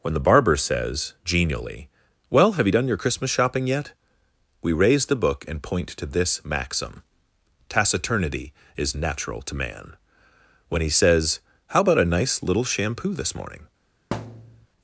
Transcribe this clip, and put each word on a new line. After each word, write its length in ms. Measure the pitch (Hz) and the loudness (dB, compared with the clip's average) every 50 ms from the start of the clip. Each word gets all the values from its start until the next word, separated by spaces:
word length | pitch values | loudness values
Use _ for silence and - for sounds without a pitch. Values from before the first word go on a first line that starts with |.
When 120 | - - 80 | -4 -2 -4
the 40 | 76 | 2
barber 360 | 67 87 110 143 131 87 76 | 4 6 6 8 6 6 2
says, 580 | 71 - - 67 60 58 60 58 76 - - - _ _ | 2 0 -2 -2 -2 -2 -4 -4 -6 -8 -10 -12 _ _
genially, 640 | 85 87 85 87 80 69 58 58 53 52 57 - - _ _ _ _ _ _ _ _ | 0 2 2 2 2 0 -4 -6 -10 -12 -12 -16 -18 _ _ _ _ _ _ _ _
"Well, 220 | - 131 175 220 202 | 6 6 6 6 4
have 120 | 160 110 | 2 2
you 60 | 98 | 4
done 160 | 90 113 131 | 4 2 2
your 100 | 131 110 | 0 -2
Christmas 320 | 87 - 127 - - 135 131 | -2 -2 -4 -2 -2 -4 -2
shopping 380 | - - 127 123 - 131 131 | 0 0 0 0 0 -2 -2
yet?" 260 | 127 131 143 139 - - _ _ _ _ _ _ _ _ _ _ _ _ _ - | 0 -2 -2 -4 -8 -16 _ _ _ _ _ _ _ _ _ _ _ _ _ -2
we 100 | 85 82 | 0 2
raise 320 | 80 92 113 143 143 139 | 4 6 4 4 4 2
the 100 | - 147 | 0 0
book 300 | 120 92 73 71 - - | 0 2 0 0 -2 -8
and 140 | - 80 76 | -10 -8 -8
point 280 | - - 92 90 - - | -6 -4 -4 -4 -4 -6
to 180 | - - - | -8 -10 -8
this 360 | 71 71 87 90 85 - - _ | -2 0 0 0 0 -2 -4 _
maxim: 600 | 76 76 69 64 - - - - 55 - - _ _ _ _ _ _ _ _ _ _ _ _ _ _ | -6 -6 -6 -4 -6 -6 -6 -6 -8 -12 -18 _ _ _ _ _ _ _ _ _ _ _ _ _ _
Taciturnity 800 | - 113 104 - - - - - 120 104 87 73 65 65 64 71 _ _ _ - _ | -2 0 0 2 0 -2 -2 0 0 0 0 -2 -2 -6 -8 -10 _ _ _ -16 _
is 200 | - 71 69 - | -4 -4 -4 -2
natural 480 | 73 80 78 67 - - 62 57 57 58 | -4 -4 -4 -4 -4 -8 -8 -8 -10 -10
to 100 | - - | -8 -6
man. 420 | 69 65 57 50 50 - - - _ _ _ _ _ _ _ _ _ _ _ _ _ _ _ | -6 -6 -6 -8 -14 -16 -18 -20 _ _ _ _ _ _ _ _ _ _ _ _ _ _ _
When 120 | - 82 | -2 -2
he 80 | 80 78 | 0 0
says, 500 | - - 101 87 85 82 78 78 - - _ _ _ _ _ | 2 4 6 6 6 4 4 0 -4 -6 _ _ _ _ _
"How 140 | _ - 170 | _ 2 2
about 180 | 196 196 165 131 | 4 4 4 4
a 120 | 90 87 | 4 2
nice 300 | 85 90 123 135 - - | 2 0 0 0 -2 -4
little 220 | - - 90 110 127 | -2 0 0 0 0
shampoo 500 | 123 - - 101 107 117 - - 196 196 | -2 -2 -2 -2 -4 -4 -4 -6 -6 -6
this 220 | - 65 - - | -4 -6 -6 -6
morning?" 320 | - 50 50 - - - _ _ _ _ _ _ _ _ _ - - - - - - - - - - - _ _ _ | -8 -12 -12 -14 -18 -20 _ _ _ _ _ _ _ _ _ -8 -8 -8 -14 -18 -18 -20 -20 -20 -20 -20 _ _ _